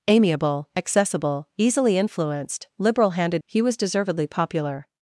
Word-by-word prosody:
Amiable, 155 Hz, -9 st, +3 dB
accessible, 160 Hz, -6 st, 0 dB
easily 230 Hz, -1 st, +3 dB
influenced, 165 Hz, -8 st, -3 dB
liberal 220 Hz, 0 st, +3 dB
handed 170 Hz, -2 st, -1 dB
he 220 Hz, +1 st, -1 dB
was 245 Hz, 0 st, +1 dB
deservedly 190 Hz, -6 st, -1 dB
popular. 150 Hz, -3 st, -3 dB
180 Hz, 120 wpm, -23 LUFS, 150-210 Hz, -, Amiable